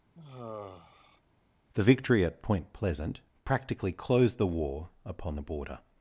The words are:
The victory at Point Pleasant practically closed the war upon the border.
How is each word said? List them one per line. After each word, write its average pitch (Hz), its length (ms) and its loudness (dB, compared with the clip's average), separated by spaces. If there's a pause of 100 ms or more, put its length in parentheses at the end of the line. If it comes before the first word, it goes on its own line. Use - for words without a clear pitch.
(1700)
The 101 100 2
victory 120 400 6
at - 180 -4
Point 92 300 -2
Pleasant 85 480 -4 (240)
practically 98 480 -2
closed 123 460 2
the 92 140 2
war 78 360 -4 (160)
upon 78 320 -8
the 73 80 -6
border. 71 400 -8 (200)